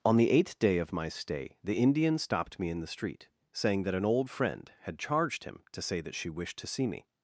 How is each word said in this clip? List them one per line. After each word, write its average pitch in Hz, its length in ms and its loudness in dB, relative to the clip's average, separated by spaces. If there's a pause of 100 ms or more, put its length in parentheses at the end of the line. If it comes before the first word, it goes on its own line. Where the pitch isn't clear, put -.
On 113 140 6
the 117 140 6
eighth - 260 4
day 95 220 4
of 82 120 -2
my 80 180 -2
stay - 520 -8
the 101 160 -2
Indian 151 400 4
stopped - 400 -4
me 87 120 -2
in 85 100 -4
the 80 80 -8
street, - 400 -8 (240)
saying 98 320 0
that 92 100 0
an 95 120 0
old 127 240 2
friend - 420 -4 (120)
had 85 140 -8
charged 151 460 -2
him - 200 -14 (100)
to - 80 -10
say 87 180 -2
that 76 160 -10
she - 140 -6
wished 85 300 -6
to - 80 -10
see 131 200 -2
me. - 180 -6 (180)